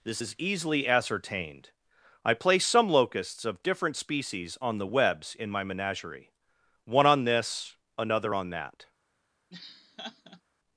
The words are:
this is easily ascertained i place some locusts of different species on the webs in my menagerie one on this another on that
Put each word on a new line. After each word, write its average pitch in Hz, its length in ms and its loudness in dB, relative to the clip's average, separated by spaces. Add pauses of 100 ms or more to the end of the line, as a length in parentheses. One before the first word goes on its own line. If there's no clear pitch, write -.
this 113 200 -6
is 117 180 -8
easily 160 480 -2
ascertained 95 840 -2 (540)
i 117 80 4
place 185 320 4
some 233 240 4
locusts 123 560 2
of 107 180 -4
different 175 340 -2
species 107 640 -6
on 113 180 -2
the 98 80 -4
webs 98 500 2
in 110 140 -8
my 101 140 -4
menagerie 92 680 -8 (540)
one 139 220 4
on 143 180 6
this - 500 -2 (220)
another 110 380 0
on 92 160 -4
that 80 360 -10 (1900)